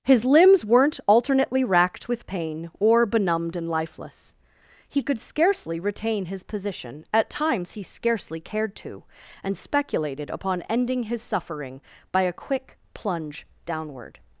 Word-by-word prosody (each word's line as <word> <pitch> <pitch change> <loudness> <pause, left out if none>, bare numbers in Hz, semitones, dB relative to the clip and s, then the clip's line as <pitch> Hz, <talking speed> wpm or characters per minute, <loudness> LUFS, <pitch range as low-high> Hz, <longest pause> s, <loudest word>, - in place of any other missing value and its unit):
His 250 -3 +5
limbs 340 - +8
weren't 255 +7 +4
alternately 260 +4 +4
racked 180 -5 +2
with 240 -1 -4
pain 165 -2 -6
or 230 +3 +5
benumbed 175 -6 0
and 165 -1 -4
lifeless. 160 -1 -5 0.5
He 280 - -1
could 260 -3 -1
scarcely 310 - +2
retain 205 +2 -2
his 190 +1 -6
position 185 - -7
at 220 0 +3
times 255 - -1
he 210 - -8
scarcely 200 -6 -2
cared 215 +4 -4
to - - -11 0.4
and 195 +1 -3
speculated 150 - -1
upon 185 -2 -4
ending 250 +2 -1
his 230 0 -2
suffering 150 - -3 0.3
by 190 0 +3
a 180 -1 -1
quick 265 +7 -6 0.2
plunge 165 -7 -6 0.2
downward. 155 -7 -8
205 Hz, 140 wpm, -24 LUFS, 165-240 Hz, 0.5 s, limbs